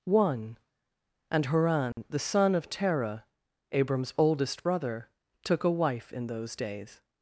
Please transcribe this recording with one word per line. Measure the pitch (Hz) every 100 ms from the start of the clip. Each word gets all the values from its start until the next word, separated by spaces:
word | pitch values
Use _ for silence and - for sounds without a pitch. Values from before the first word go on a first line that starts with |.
One, | - 214 196 123 110 113 _ _ _ _ _ _ _
And | 160
Haran, | 131 160 165 156 127 - -
the | 143
son | - 202 196
of | 180 -
Terah, | - 196 156 113 110 _ _ _ _ _
Abram's | 139 135 131 127 -
oldest | 156 151 135 -
brother, | 175 180 135 113 - _ _ _
took | - 170
a | 180
wife | 170 160 120 -
in | 127 120
those | 113 113
days. | - 110 101 104 - _ _